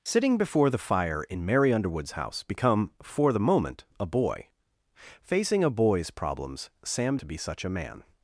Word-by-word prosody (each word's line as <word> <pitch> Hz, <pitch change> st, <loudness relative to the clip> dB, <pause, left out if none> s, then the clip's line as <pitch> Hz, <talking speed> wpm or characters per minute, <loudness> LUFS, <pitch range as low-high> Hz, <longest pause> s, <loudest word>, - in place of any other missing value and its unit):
Sitting 245 Hz, +1 st, +3 dB
before 155 Hz, -9 st, +3 dB
the 120 Hz, -, -1 dB
fire 80 Hz, -4 st, -1 dB
in 90 Hz, -2 st, -6 dB
Mary 135 Hz, +6 st, +5 dB
Underwood's 90 Hz, -10 st, -2 dB
house, -, -, -5 dB
become, 110 Hz, -5 st, +1 dB
for 145 Hz, -1 st, +2 dB
the 110 Hz, -, 0 dB
moment, 105 Hz, -, +1 dB
a -, -, -2 dB
boy, -, -, -1 dB, 0.7 s
facing 195 Hz, +1 st, +1 dB
a 160 Hz, -, +5 dB
boy's 110 Hz, -, +2 dB
problems, 70 Hz, 0 st, -7 dB
Sam 130 Hz, +2 st, 0 dB
to -, -, -15 dB
be 80 Hz, -, -9 dB
such 80 Hz, +2 st, -7 dB
a 95 Hz, -, -4 dB
man. 90 Hz, -7 st, -7 dB
110 Hz, 175 wpm, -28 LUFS, 85-145 Hz, 0.7 s, Mary